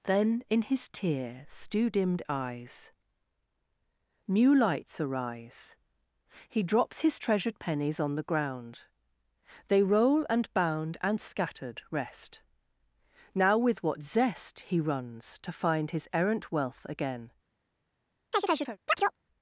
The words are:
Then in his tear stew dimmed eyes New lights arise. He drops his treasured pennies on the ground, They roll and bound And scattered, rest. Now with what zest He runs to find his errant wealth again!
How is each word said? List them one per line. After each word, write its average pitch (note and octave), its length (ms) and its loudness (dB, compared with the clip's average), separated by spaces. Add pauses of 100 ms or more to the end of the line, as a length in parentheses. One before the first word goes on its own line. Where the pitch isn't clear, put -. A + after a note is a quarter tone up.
Then A3 460 2
in A3 140 2
his - 260 0
tear C3 580 -4
stew - 440 -2
dimmed F#3 380 2
eyes B2 640 -6 (1300)
New A#3+ 280 6
lights F3+ 460 2
arise. A#2+ 760 -6 (720)
He G#3+ 160 -2
drops - 380 0
his D#4 180 4
treasured G#3+ 400 0
pennies D3 400 -2
on D3 160 0
the D3 80 -4
ground, C3 580 -4 (840)
They G3 160 6
roll A#3+ 460 4
and A#3 240 0
bound D#3+ 480 0
And G#3 180 0
scattered, - 720 -6
rest. - 520 -6 (920)
Now F#3+ 220 4
with A#3+ 260 2
what D#3 200 -2
zest - 580 0
He F3 180 0
runs B2+ 600 -4
to - 120 -10
find D#3+ 400 0
his D#3+ 220 -4
errant G3 380 0
wealth C#3 380 -4
again! B2+ 440 -6 (2000)